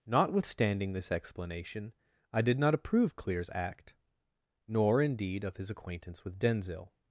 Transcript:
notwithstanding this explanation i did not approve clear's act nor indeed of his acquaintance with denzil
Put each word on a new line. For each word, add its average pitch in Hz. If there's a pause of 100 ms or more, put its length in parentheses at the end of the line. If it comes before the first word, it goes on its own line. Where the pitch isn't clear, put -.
notwithstanding 110
this 92
explanation 87 (400)
i 113
did 123
not 147
approve 220
clear's 87
act - (720)
nor 110
indeed 104
of 95
his 95
acquaintance 87
with 95
denzil 98 (180)